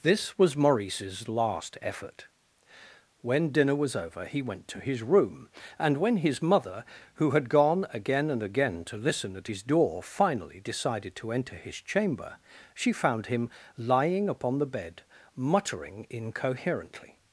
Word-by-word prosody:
This 185 +7 +3
was 180 -7 +5
Maurice's 110 -6 +1
last 110 -2 -2
effort. - - -9 0.9
When 145 +6 +1
dinner 140 -1 +5
was 145 -3 -1
over 85 - -6
he 145 -2 -4
went 100 -9 -8
to - - -9
his 130 -3 -4
room, - - +3 0.3
and 145 -3 +2
when 225 +5 +3
his 155 -8 0
mother, 185 +4 +2 0.3
who 155 -3 +2
had 140 -5 +2
gone 155 +6 +6
again 135 +7 0
and 120 -5 -2
again 105 -4 0
to 110 - -9
listen 100 -2 -1
at 95 - -12
his 105 -4 -6
door, 150 +9 +2
finally - - -1
decided - - -4
to 115 - -7
enter 130 +1 -4
his - - -11
chamber, 195 +1 -2 0.4
she 245 - +1
found 115 - 0
him 120 0 -2 0.3
lying 150 - +2
upon 130 -5 -2
the 145 -2 -1
bed, 85 -9 -8 0.3
muttering 130 - -1
incoherently. 120 +2 -5
130 Hz, 150 wpm, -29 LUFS, 115-155 Hz, 0.9 s, gone